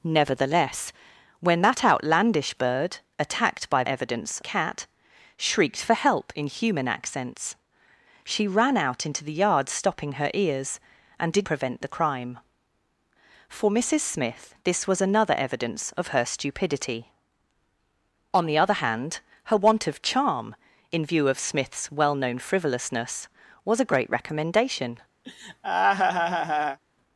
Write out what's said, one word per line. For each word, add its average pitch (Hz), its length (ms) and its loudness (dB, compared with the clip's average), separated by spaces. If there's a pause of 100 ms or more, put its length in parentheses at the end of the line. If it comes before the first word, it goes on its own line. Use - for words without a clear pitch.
Nevertheless, 143 880 2 (500)
when 170 200 4
that 220 220 4
outlandish 160 720 4
bird, 127 420 -2 (220)
attacked - 500 -2
by 131 140 2
evidence 120 560 -4
cat, - 460 -4 (500)
shrieked - 440 0
for - 140 2
help 214 420 2
in 147 120 -4
human 156 400 -2
accents, - 680 -8 (680)
she - 240 -2
ran 226 300 2
out 135 280 -2
into 147 180 -6
the 151 80 -8
yard 156 380 2
stopping 151 440 -4
her 139 200 -2
ears, 139 460 -2 (400)
and 170 140 -2
did 202 140 2
prevent 131 360 -4
the 135 80 -8
crime. 123 500 -2 (1080)
For - 200 0
Missus 240 340 0
Smith - 600 -6
this - 240 -2
was 190 140 2
another 196 340 4
evidence 120 580 -4
of - 160 -4
her 120 160 0
stupidity; 139 840 -4 (1200)
on 170 140 4
the 151 100 2
other 190 180 6
hand, 123 440 -2 (260)
her 220 120 2
want 214 300 4
of 156 140 -6
charm, 135 540 -2 (360)
in 165 140 0
view 147 240 4
of 135 80 2
Smith's - 540 -4
well 147 240 2
known 127 240 -2
frivolousness, 127 880 -4 (360)
was 226 160 0
a 262 120 0
great 127 180 2
recommendation. 156 880 -2 (2250)